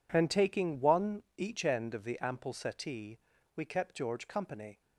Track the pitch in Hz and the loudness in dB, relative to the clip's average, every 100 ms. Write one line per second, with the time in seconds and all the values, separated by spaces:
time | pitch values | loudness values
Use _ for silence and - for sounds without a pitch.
0 | - 165 165 202 190 208 180 139 143 170 | 2 4 4 4 4 2 0 4 6 6
1 | 208 208 _ - 190 214 160 120 113 113 | 4 -4 _ -6 -6 0 0 0 -2 -6
2 | 110 117 127 131 135 117 - - 160 120 | -6 -4 -4 -4 -8 -6 -6 -6 -8 -8
3 | 104 113 _ _ _ - 160 185 180 - | -10 -14 _ _ _ -8 -2 -2 -2 -4
4 | 123 120 - 208 190 110 107 101 _ | -2 -2 -4 -6 -4 -10 -10 -14 _